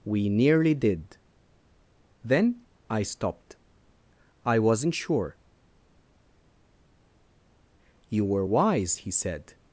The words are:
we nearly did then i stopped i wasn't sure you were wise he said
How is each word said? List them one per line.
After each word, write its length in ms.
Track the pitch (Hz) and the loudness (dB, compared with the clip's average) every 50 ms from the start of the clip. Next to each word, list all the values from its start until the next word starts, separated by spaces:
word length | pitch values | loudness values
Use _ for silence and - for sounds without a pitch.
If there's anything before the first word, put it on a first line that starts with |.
| _ | _
we 260 | 107 107 104 104 101 | -2 -2 -2 0 0
nearly 440 | 101 107 127 143 160 160 160 165 156 | 2 2 4 4 4 4 2 2 0
did 440 | 139 123 107 92 82 80 - - _ _ _ _ _ _ _ _ _ _ _ _ _ _ _ _ _ _ _ _ _ - | 2 2 0 0 0 -6 -16 -20 _ _ _ _ _ _ _ _ _ _ _ _ _ _ _ _ _ _ _ _ _ -2
then 400 | 113 131 156 214 240 240 - - _ _ _ _ _ | 0 2 2 2 2 0 -4 -12 _ _ _ _ _
i 140 | 110 110 101 | -4 -4 -4
stopped 540 | - - _ - 95 82 - _ _ - _ _ _ _ _ _ _ _ _ _ _ _ _ _ _ _ _ _ | -4 -6 _ -4 -4 -4 -6 _ _ -20 _ _ _ _ _ _ _ _ _ _ _ _ _ _ _ _ _ _
i 140 | 120 117 | 0 2
wasn't 380 | 113 110 113 113 110 135 165 165 | 2 4 4 2 2 0 -4 -4
sure 420 | - - - 165 117 87 71 - _ _ _ _ _ _ _ _ _ _ _ _ _ _ _ _ _ _ _ _ _ _ _ _ _ _ _ _ _ _ _ _ _ _ _ _ _ _ _ _ _ _ _ _ _ _ _ _ _ _ _ _ _ _ _ | -4 -4 -2 -2 -2 -2 -4 -8 _ _ _ _ _ _ _ _ _ _ _ _ _ _ _ _ _ _ _ _ _ _ _ _ _ _ _ _ _ _ _ _ _ _ _ _ _ _ _ _ _ _ _ _ _ _ _ _ _ _ _ _ _ _ _
you 160 | 110 107 104 | -2 -2 0
were 180 | 98 101 98 | 0 0 -2
wise 640 | 95 92 104 131 185 220 190 120 95 90 - - - | 0 0 0 2 2 2 0 0 -2 -4 -6 -8 -8
he 60 | 104 | -8
said 420 | 90 - - 95 82 78 - - - _ _ _ | -8 -6 -6 -6 -8 -8 -14 -18 -20 _ _ _